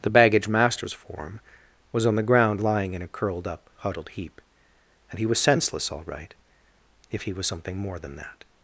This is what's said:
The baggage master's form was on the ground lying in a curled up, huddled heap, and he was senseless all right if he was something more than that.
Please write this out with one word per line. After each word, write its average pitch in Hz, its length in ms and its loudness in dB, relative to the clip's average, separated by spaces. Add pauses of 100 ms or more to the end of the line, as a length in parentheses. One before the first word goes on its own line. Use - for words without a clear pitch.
The 98 60 0
baggage 110 380 6
master's 113 460 0
form 85 480 -12 (500)
was 113 140 0
on 113 100 4
the 110 80 2
ground 110 380 4
lying 104 320 0
in 90 80 -8
a 90 60 -10
curled 90 400 -4
up, 82 300 -10
huddled 90 320 -6
heap, - 320 -12 (680)
and 104 100 -10
he 110 60 0
was 113 140 2
senseless - 520 2
all 76 140 -8
right 76 280 -12 (800)
if 104 120 -6
he 101 100 -6
was 92 140 -4
something 90 320 -4
more 95 220 -6
than 71 160 -12
that. - 280 -16 (200)